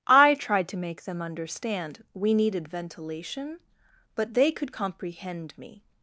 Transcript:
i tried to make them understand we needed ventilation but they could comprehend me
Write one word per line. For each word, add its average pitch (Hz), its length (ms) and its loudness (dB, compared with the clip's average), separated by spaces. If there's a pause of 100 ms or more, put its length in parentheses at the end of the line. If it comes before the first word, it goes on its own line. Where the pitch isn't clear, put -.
i 285 280 8
tried 196 340 0
to 196 80 -6
make 170 260 -6
them 175 180 -6
understand 165 800 -6 (100)
we 208 200 2
needed 208 340 2
ventilation 175 920 -8 (560)
but 220 180 -2
they 269 180 6
could 311 220 -6
comprehend 175 880 -8
me - 260 -18 (200)